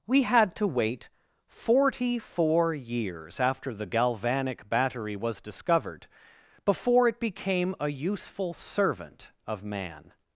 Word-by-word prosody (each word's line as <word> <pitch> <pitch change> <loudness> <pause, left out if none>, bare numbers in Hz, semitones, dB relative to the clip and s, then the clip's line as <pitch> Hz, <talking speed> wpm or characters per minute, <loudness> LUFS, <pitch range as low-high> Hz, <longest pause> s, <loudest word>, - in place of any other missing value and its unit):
We 270 +3 +5
had 225 -7 +5
to 210 - +1
wait 120 - -1 0.4
forty 250 0 +2
four 165 -5 +2
years 115 - -6
after 130 +1 0
the 105 -2 -6
galvanic 120 +3 0
battery 115 -2 0
was 110 0 -4
discovered 165 - -1 0.6
before 245 +5 +5
it 235 0 0
became 190 -4 -1
a 150 - -1
useful 180 +5 -4
servant 170 - -3
of 105 -2 -6
man. 95 -8 -8
135 Hz, 120 wpm, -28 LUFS, -, 0.6 s, We